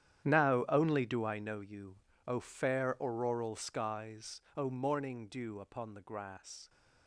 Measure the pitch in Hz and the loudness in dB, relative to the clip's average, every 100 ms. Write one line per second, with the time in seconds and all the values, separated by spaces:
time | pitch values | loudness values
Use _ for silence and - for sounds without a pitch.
0 | _ _ 143 156 143 127 - 147 160 147 | _ _ 4 6 8 4 4 4 6 4
1 | 117 123 110 107 104 104 101 101 98 95 | 2 0 0 -2 -4 -6 -8 -12 -12 -16
2 | _ _ - 123 - - 135 131 131 - | _ _ -2 -2 -2 0 2 4 2 0
3 | 135 117 120 117 113 107 - 127 110 107 | -2 0 0 0 -2 -4 -6 -2 -2 -4
4 | 110 110 - - _ - 135 127 139 147 | -8 -12 -14 -16 _ -4 -2 0 0 0
5 | 139 123 107 131 117 104 98 123 113 104 | -2 -6 -8 -6 -6 -6 -8 -8 -8 -10
6 | 92 107 101 95 - - - _ _ _ | -10 -8 -8 -12 -14 -16 -18 _ _ _